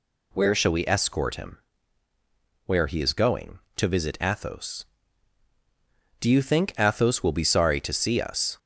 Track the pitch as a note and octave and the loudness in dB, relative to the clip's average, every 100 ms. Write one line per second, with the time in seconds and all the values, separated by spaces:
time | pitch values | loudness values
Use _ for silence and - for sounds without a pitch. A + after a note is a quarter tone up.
0 | _ _ _ F#2 G2 G2+ F#2 E2+ - G2+ | _ _ _ 0 2 4 2 2 0 0
1 | - E2 C2 - F#2 F2+ _ _ _ _ | 0 -2 -4 -4 -12 -16 _ _ _ _
2 | _ _ _ _ _ _ - F#2 D2+ E2 | _ _ _ _ _ _ -2 0 0 0
3 | C#2 - A#2 E2 - F#2 _ - F#2+ F2+ | -2 0 0 0 -6 -18 _ -4 0 0
4 | D#2 - F#2 G2+ - - - - - _ | -2 -2 -2 -2 -6 -10 -12 -12 -16 _
5 | _ _ _ _ _ _ _ _ _ _ | _ _ _ _ _ _ _ _ _ _
6 | _ _ A#2 C3 C3+ D#3+ F#3+ - G#2 - | _ _ 2 2 4 0 0 2 0 4
7 | A#2 - F2 D#2 D#2 F#2+ E2 D2 - - | 0 2 0 0 2 4 4 2 -4 -4
8 | - A#2 - - - - | -2 -2 -2 -6 -6 -6